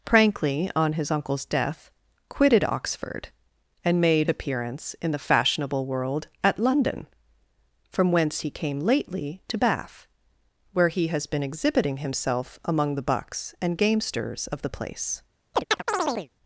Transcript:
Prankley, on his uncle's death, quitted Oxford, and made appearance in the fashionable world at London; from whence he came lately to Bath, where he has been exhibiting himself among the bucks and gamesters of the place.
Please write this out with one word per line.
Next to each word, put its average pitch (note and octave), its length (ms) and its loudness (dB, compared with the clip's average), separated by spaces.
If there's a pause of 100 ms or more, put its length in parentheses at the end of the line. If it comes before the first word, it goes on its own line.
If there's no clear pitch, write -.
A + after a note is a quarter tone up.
Prankley, F#3+ 680 2
on D#3 180 2
his D#3 180 -2
uncle's D3 340 -2
death, - 460 -4 (360)
quitted C4+ 360 4
Oxford, - 680 -6 (540)
and F3 180 4
made D#3+ 260 4
appearance B2+ 760 -4
in E3 100 0
the D3 60 -2
fashionable C3+ 680 0
world C3 420 -2 (140)
at F#3+ 160 2
London; C4 480 0 (840)
from F3+ 200 2
whence E3 300 2
he D3+ 100 -4
came C#3+ 300 -4
lately F#3 680 -2
to - 100 -4
Bath, - 500 -2 (640)
where F3 160 4
he E3 200 0
has D#3+ 180 -2
been C#3+ 180 -2
exhibiting C#3 540 0
himself C3+ 680 -4
among D3 320 0
the C#3 60 -2
bucks - 600 -4
and F3 160 0
gamesters G3+ 680 0
of - 140 -6
the C#3 80 -4
place. - 520 -8 (1200)